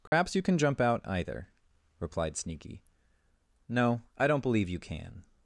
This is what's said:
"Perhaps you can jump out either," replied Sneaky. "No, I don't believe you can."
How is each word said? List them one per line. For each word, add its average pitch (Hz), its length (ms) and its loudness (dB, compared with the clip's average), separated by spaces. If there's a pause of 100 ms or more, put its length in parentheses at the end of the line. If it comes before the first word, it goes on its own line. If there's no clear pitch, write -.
"Perhaps 170 320 0
you 190 60 4
can 185 160 4
jump 143 240 2
out 120 260 2
either," - 420 -4 (500)
replied 80 380 -4
Sneaky. - 460 -10 (840)
"No, 120 320 2 (160)
I 135 100 2
don't 143 160 2
believe 110 260 2
you 90 100 -4
can." 87 440 -10 (220)